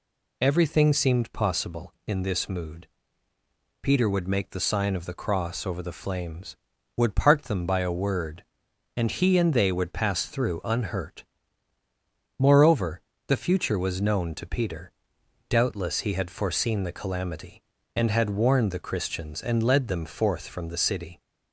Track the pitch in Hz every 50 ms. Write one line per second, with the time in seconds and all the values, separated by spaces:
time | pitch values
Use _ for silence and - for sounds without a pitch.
0 | _ _ _ _ _ _ _ _ 127 135 143 170 170 151 - 156 151 151 143 -
1 | - 135 127 123 113 - - - 110 95 90 - - 92 82 85 78 - _ _
2 | _ - 101 95 92 95 90 - - - 95 90 82 78 78 82 - _ _ _
3 | _ _ _ _ _ _ _ _ _ _ _ _ _ _ _ _ - 135 139 127
4 | 117 104 98 98 90 92 95 98 98 _ - 92 - - - 101 98 101 98 92
5 | 87 87 87 - - - 101 95 87 85 87 - - 101 87 87 85 87 - -
6 | - 98 95 92 90 82 80 82 95 - - _ _ _ _ _ _ _ _ -
7 | 120 113 - - - 147 160 151 - - 107 92 87 85 95 92 90 90 87 87
8 | 95 101 98 90 82 78 76 87 - _ _ _ _ _ _ _ _ _ _ 120
9 | 117 110 - - 180 190 185 180 170 170 143 123 101 95 92 90 90 87 - -
10 | 110 104 95 - - - - 139 131 98 85 82 - 104 113 123 117 92 - 95
11 | 80 - _ - - _ _ _ _ _ _ _ _ _ _ _ _ _ _ _
12 | _ _ _ _ _ _ _ - 131 139 143 143 147 160 160 113 95 80 85 -
13 | _ _ _ _ _ - 135 - - - 185 185 - - 110 92 92 95 92 92
14 | 101 104 107 95 85 85 80 - - - - - 117 107 82 78 87 - _ _
15 | _ _ _ _ _ _ _ _ _ _ - 117 123 127 - 101 92 85 - -
16 | - 107 92 92 92 90 - - 104 92 - - - 120 113 101 95 87 - -
17 | - 95 92 90 92 90 82 85 - 85 - - _ _ _ _ _ _ _ 120
18 | 117 110 104 117 113 104 101 101 113 127 135 131 117 98 - 90 - - 95 87
19 | - - - - 82 78 76 - - 120 117 113 113 120 131 143 127 107 95 87
20 | 80 - - - 113 104 87 78 - - - 90 82 82 85 - - - 101 90
21 | 85 82 87 _ _ _ _ _ _ _